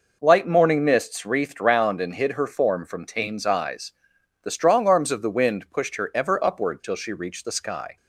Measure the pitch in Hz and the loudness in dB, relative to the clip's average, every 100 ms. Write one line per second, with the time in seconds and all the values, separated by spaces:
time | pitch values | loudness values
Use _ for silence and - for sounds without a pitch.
0 | _ _ 147 180 185 170 165 151 147 123 | _ _ 6 6 6 4 4 4 4 2
1 | - - 104 135 139 - 107 117 110 92 | 2 -14 -4 -4 -4 0 2 4 2 -2
2 | 90 90 135 131 139 - 117 92 82 90 | -6 -4 -4 -2 -6 0 0 0 -6 -12
3 | 85 - 107 107 104 95 73 58 - _ | -8 -8 -6 -4 -2 -2 -2 -8 -14 _
4 | _ _ _ _ 98 - 160 233 202 180 | _ _ _ _ -10 0 4 4 4 2
5 | 139 120 110 101 123 101 - - 131 - | 2 -2 -2 0 0 0 -6 -6 -6 -6
6 | 101 123 147 196 156 - 95 78 - 92 | -4 -4 -2 0 -2 -2 -6 -4 -8 -8
7 | - 101 90 - - - - 82 - - | -6 -8 -8 -8 -10 -8 -8 -10 -12 -16